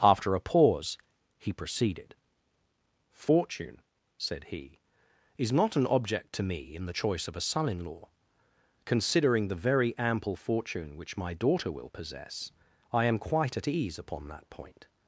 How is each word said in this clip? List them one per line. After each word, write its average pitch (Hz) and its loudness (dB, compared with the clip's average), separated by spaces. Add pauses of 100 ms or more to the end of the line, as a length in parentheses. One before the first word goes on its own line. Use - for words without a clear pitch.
After 98 6
a 92 0
pause, 104 2 (400)
he - -8
proceeded. - -4 (960)
"Fortune," - 0 (360)
said - 2
he, 71 -10 (580)
"is 113 0
not 190 4
an 135 4
object 113 0
to 107 -2
me 80 -6
in 90 -6
the 87 -6
choice 92 -4
of 80 -10
a - -6
son 156 -2
in 87 -4
law: 85 -12 (760)
considering 120 2
the 95 -2
very 120 2
ample 113 0
fortune 87 -4
which - -10
my 90 -2
daughter 117 0
will 64 -10
possess, - -12 (420)
I 117 2
am 117 4
quite 156 -2
at - -4
ease 127 -2
upon 73 -10
that 76 -16
point." - -18 (200)